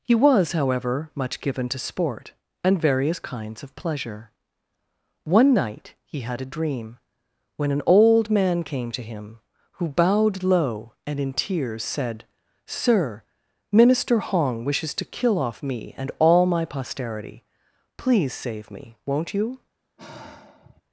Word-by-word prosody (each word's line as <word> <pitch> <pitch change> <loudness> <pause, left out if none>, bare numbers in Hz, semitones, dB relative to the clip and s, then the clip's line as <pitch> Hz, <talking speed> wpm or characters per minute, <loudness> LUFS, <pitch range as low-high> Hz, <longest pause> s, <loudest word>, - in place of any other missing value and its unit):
He 240 - +4
was, 230 - +5
however, 135 0 -1
much 130 -3 -4
given 130 -3 -3
to 130 +1 -3
sport 145 -4 -4 0.3
and 185 -1 +3
various 150 +3 +1
kinds 110 -2 -9
of 140 - -14
pleasure. 115 - -6 0.9
One 230 - +6
night 110 - -2
he 145 - -7
had 125 +2 -6
a 130 0 -8
dream, 135 -7 -5 0.6
when 145 -1 -1
an 145 +1 -1
old 225 +3 +7
man 185 -5 +2
came 130 -5 -5
to 125 - -4
him, 110 0 -12 0.3
who 175 - -3
bowed 190 +6 +2
low, 130 - 0
and 145 -1 -5
in 135 -1 -3
tears 130 - -2
said, 120 -6 -4 0.4
"Sir, 160 - 0 0.5
Minister 240 +1 +6
Hong 135 - -1
wishes 145 +1 -1
to - - -3
kill 240 -5 0
off 120 -5 -4
me 130 -5 -6
and 135 0 -6
all 170 +3 +7
my 170 -2 +1
posterity. 125 -6 -7 0.5
Please 200 - +1
save 110 -4 -8
me, 115 +3 -15
won't 145 +4 -2
you?" 225 +6 -3
145 Hz, 140 wpm, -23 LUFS, 120-185 Hz, 0.9 s, old